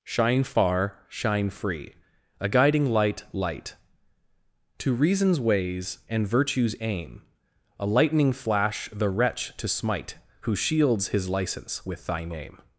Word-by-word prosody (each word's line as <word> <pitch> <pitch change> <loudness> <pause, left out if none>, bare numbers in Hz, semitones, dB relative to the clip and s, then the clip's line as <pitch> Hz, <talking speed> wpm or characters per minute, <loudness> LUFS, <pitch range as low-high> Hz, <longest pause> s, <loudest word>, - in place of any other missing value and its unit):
Shine 120 +3 +2
far, 95 -4 +1
shine 105 -3 -1
free, 95 -7 -6 0.5
a 100 - -1
guiding 140 +4 +5
light 105 -2 +1
light 90 -4 -4 1.0
To 130 - 0
Reason's 180 +6 +3
ways 90 -6 -1
and 110 -2 0
Virtue's 125 -1 +2
aim, 90 - -5 0.6
A 100 - -3
lightning 145 +5 +4
flash 105 -5 -1
the 105 -1 -1
wretch 120 +5 0
to - - -5
smite - - -2 0.3
Who 110 -1 -1
shields 120 -4 +2
his 95 -3 -1
license 95 -1 -4
with - - -8
thy 85 -2 -3
name! 80 -4 -10
105 Hz, 130 wpm, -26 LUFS, 95-125 Hz, 1.0 s, guiding